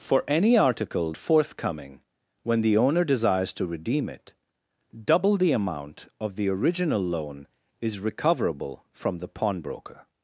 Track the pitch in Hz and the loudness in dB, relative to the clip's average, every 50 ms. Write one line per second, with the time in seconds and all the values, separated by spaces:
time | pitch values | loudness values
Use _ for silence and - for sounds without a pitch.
0 | - - 135 135 - - 143 165 196 226 240 220 160 131 120 - 104 - - 90 | 0 2 0 0 2 0 0 2 4 4 4 6 4 4 2 0 -4 -2 0 -2
1 | 85 80 80 - - - 160 156 147 - - - - 101 80 76 71 69 67 - | 0 0 -4 -6 0 4 4 4 4 2 -6 -6 -6 -6 -6 -6 -10 -14 -16 -20
2 | _ _ _ _ _ _ _ _ _ 117 117 113 110 110 104 107 120 135 156 175 | _ _ _ _ _ _ _ _ _ 0 0 2 4 4 4 4 4 4 2 2
3 | 175 147 139 117 113 104 95 95 95 92 - - 98 85 85 80 80 110 131 151 | 2 2 0 2 2 2 2 2 0 -2 -2 -6 -4 -4 -4 -6 -4 -2 -2 -2
4 | 123 82 65 - _ - _ _ _ _ _ _ _ _ _ _ _ _ - 117 | -2 -4 -8 -12 _ -20 _ _ _ _ _ _ _ _ _ _ _ _ -20 -8
5 | 107 - 156 180 165 202 208 185 185 175 139 110 101 92 80 73 71 73 73 - | 2 2 2 4 4 2 2 4 2 2 2 2 0 -2 -4 -6 -8 -12 -14 -18
6 | - - _ _ 110 104 95 104 104 98 98 95 113 160 175 170 180 165 123 104 | -20 -20 _ _ -8 -6 -4 -2 -2 -2 0 2 0 0 0 0 -2 0 0 0
7 | 92 90 87 82 76 73 71 71 71 _ _ _ _ _ _ _ 117 113 104 98 | 0 0 -2 -2 -4 -6 -10 -14 -16 _ _ _ _ _ _ _ -6 -6 -6 -4
8 | 95 110 - - - 156 170 135 110 87 76 69 73 69 67 - _ _ _ _ | -6 -6 -4 0 0 0 0 2 0 -2 -2 -4 -8 -10 -10 -12 _ _ _ _
9 | - 107 92 85 87 90 _ - 110 104 98 90 76 73 65 - _ - - - | -4 -4 -4 -4 -10 -10 _ -2 -2 -2 -2 -4 -6 -8 -10 -10 _ -18 -20 -20
10 | - _ _ _ | -20 _ _ _